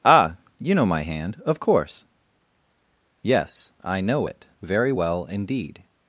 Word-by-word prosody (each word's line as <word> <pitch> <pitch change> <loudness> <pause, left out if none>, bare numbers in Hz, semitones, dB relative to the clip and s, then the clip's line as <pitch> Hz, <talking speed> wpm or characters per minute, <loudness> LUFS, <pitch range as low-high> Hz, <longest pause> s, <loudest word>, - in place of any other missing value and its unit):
"Ah, 80 +2 +8 0.2
you 190 - +1
know 190 - +5
my 80 -4 +1
hand, 80 +6 -6
of 155 0 +1
course." - - +2 1.2
"Yes, - - +1
I 95 +1 -2
know 95 - +1
it - - -8
very 110 +9 +1
well 85 -7 0
indeed." 100 +5 -6
95 Hz, 140 wpm, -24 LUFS, 85-125 Hz, 1.2 s, Ah